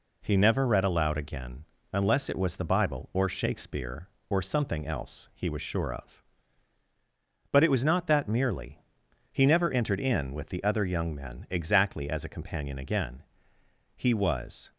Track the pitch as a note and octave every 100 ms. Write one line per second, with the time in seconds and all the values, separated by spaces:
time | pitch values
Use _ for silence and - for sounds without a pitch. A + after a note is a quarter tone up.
0 | _ _ - G2 G#2 A#2+ C3 G#2 F#2+ F2
1 | D#2 D2 D2 C2+ B1 B1+ - _ _ G2+
2 | G2 C3+ - C#2+ F#2 - E2+ G2 F#2+ C2
3 | - F#2 F#2+ - C3+ B2 - D2 B1 C2+
4 | F#2 _ _ F#2+ - G2 - D2+ D2+ C#2
5 | G#1 - - _ F2 D2+ - G2 D2 A#1+
6 | - - _ _ _ _ _ _ _ _
7 | _ _ _ _ _ C#3 D#3 C3 C#3 F3
8 | F3 D3 - A2+ C3 D2 A#1+ D2 _ _
9 | _ _ _ - C3+ E3+ F3 B2 G#2+ F#2+
10 | B2+ G2 C2+ C#2+ - F2+ G2+ G#2+ F#2+ F2
11 | E2 C#2+ C2+ A#1 - F2+ D#2+ G2+ G2+ -
12 | C#2+ D2+ D#2 - C#2+ E2 C#2+ C2+ D2 G#2
13 | C#2 B1+ - _ _ _ _ _ _ _
14 | B2+ A2 F#2+ B1+ G#1+ - -